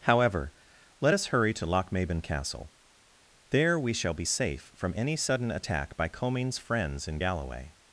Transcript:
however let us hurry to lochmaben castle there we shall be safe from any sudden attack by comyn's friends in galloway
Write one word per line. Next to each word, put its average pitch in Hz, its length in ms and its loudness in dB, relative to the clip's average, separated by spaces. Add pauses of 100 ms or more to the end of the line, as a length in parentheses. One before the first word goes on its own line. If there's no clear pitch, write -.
however 113 500 4 (480)
let 147 160 6
us 196 140 2
hurry 110 280 4
to - 120 -6
lochmaben 90 560 0
castle - 480 -6 (800)
there 160 300 4
we 120 120 0
shall 92 220 -2
be 85 100 -4
safe 82 520 -2
from 90 200 -2
any 135 220 -2
sudden 123 340 0
attack 76 460 -4
by 82 100 0
comyn's 127 520 -4
friends 80 500 -4
in 78 100 -4
galloway 73 580 -4 (200)